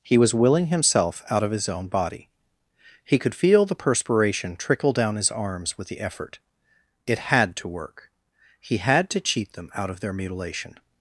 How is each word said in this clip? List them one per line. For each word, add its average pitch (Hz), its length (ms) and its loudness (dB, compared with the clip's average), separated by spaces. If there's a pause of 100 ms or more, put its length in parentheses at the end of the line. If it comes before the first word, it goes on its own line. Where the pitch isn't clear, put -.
He - 160 2
was 117 160 6
willing 131 340 4
himself 131 600 0
out 107 140 0
of 104 80 -2
his 107 180 -4
own 92 180 -8
body. 92 420 -6 (720)
He 135 160 2
could - 160 -2
feel 202 320 4
the 190 100 -4
perspiration 107 840 0
trickle 139 380 0
down 113 220 0
his 104 160 -2
arms 95 460 -6
with 95 100 -10
the 90 120 -10
effort. - 400 -8 (680)
It 117 140 0
had 107 380 2
to - 100 -12
work. 85 440 -12 (480)
He - 180 -2
had 135 340 2
to 190 100 -2
cheat - 320 -4
them - 220 -14
out 98 140 -4
of 92 120 -10
their 101 120 -4
mutilation. 92 680 -8 (220)